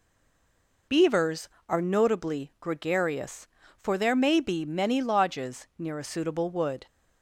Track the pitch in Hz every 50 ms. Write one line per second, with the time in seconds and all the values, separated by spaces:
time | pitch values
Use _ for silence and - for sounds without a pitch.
0 | _ _ _ _ _ _ _ _ _ _ _ _ _ _ _ _ _ _ 262 302
1 | 370 339 233 180 165 160 160 156 - - _ _ _ - - 170 175 180 190 208
2 | 226 226 226 180 - 160 156 143 139 143 _ _ - 170 165 151 - 156 180 185
3 | 180 165 147 139 120 - - - - _ _ _ - - _ _ _ 220 196 190
4 | 214 233 254 254 262 285 320 330 262 - 180 165 156 151 156 185 196 220 247 269
5 | 262 233 214 202 190 180 - 147 131 127 123 - - _ _ - 170 160 151 151
6 | 147 - - 170 160 165 156 165 170 175 175 175 165 143 135 127 - _ _ _
7 | _ _ _ _